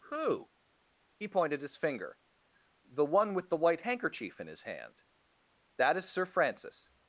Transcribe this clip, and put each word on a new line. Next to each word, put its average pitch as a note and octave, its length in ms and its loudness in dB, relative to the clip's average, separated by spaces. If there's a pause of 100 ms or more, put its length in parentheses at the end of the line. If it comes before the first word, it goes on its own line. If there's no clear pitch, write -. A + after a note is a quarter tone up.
"Who?" D4 400 -2 (680)
He G#3+ 100 -8
pointed D#3 340 0
his C#3+ 160 -10
finger. B2 420 -2 (640)
"The C#3 220 2
one G3 280 4
with F3+ 160 -2
the E3+ 80 2
white E3 240 4
handkerchief G#3+ 600 -4
in E2 80 -10
his D#2+ 160 -10
hand." B1+ 400 -12 (720)
"That C#3 180 4
is F#3 120 -4
Sir F#3 180 0
Francis." - 640 -2 (180)